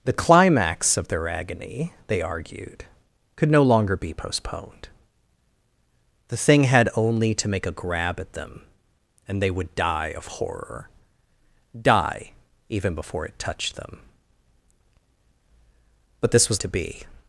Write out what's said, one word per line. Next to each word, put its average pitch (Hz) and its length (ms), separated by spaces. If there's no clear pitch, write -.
The - 100
climax 160 840
of 82 120
their 82 180
agony, 90 640
they 92 160
argued, - 640
could 151 160
no 151 100
longer 110 340
be 82 200
postponed. - 720
The 120 80
thing 147 260
had 123 320
only 113 400
to - 120
make 95 200
a 90 40
grab 87 480
at - 140
them - 300
and 98 160
they 95 80
would 90 240
die 80 420
of - 100
horror - 640
die 110 520
even 98 260
before 80 320
it - 140
touched - 380
them. - 220
But 117 120
this - 180
was 104 120
to 98 80
be. 85 380